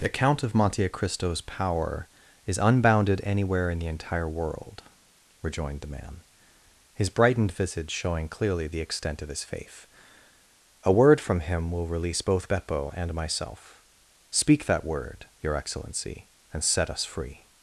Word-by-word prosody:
"The -, -, +1 dB
Count 145 Hz, +2 st, +3 dB
of 125 Hz, -5 st, -3 dB
Monte 100 Hz, -2 st, +3 dB
Cristo's 90 Hz, -4 st, -3 dB
power 85 Hz, -4 st, -4 dB, 0.4 s
is 95 Hz, -, -1 dB
unbounded 110 Hz, -3 st, +5 dB
anywhere 95 Hz, -3 st, 0 dB
in 85 Hz, -, -3 dB
the 85 Hz, -1 st, -5 dB
entire 85 Hz, +1 st, -4 dB
world," 80 Hz, 0 st, -7 dB, 0.6 s
rejoined 70 Hz, 0 st, -6 dB
the 70 Hz, +1 st, -11 dB
man, 70 Hz, -, -14 dB, 0.7 s
his 100 Hz, -3 st, -2 dB
brightened 115 Hz, -4 st, +5 dB
visage 85 Hz, -4 st, -4 dB
showing 85 Hz, -3 st, -3 dB
clearly 90 Hz, -3 st, -2 dB
the 80 Hz, +2 st, -6 dB
extent 80 Hz, -1 st, -5 dB
of 75 Hz, -, -10 dB
his 70 Hz, -, -5 dB
faith. -, -, -12 dB, 1.0 s
"A 95 Hz, -, +4 dB
word 135 Hz, +10 st, +9 dB
from 95 Hz, -10 st, -1 dB
him 85 Hz, 0 st, -3 dB
will 85 Hz, -1 st, -4 dB
release 85 Hz, 0 st, -2 dB
both 95 Hz, -2 st, 0 dB
Beppo 70 Hz, 0 st, -3 dB
and 85 Hz, -2 st, -5 dB
myself. 80 Hz, 0 st, -6 dB, 0.5 s
Speak 150 Hz, -1 st, +5 dB
that -, -, +1 dB
word, -, -, -7 dB
your 75 Hz, -1 st, -2 dB
Excellency, 75 Hz, -, -6 dB, 0.3 s
and -, -, -4 dB
set -, -, +4 dB
us -, -, -2 dB
free!" -, -, -10 dB
90 Hz, 155 wpm, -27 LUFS, 80-100 Hz, 1.0 s, word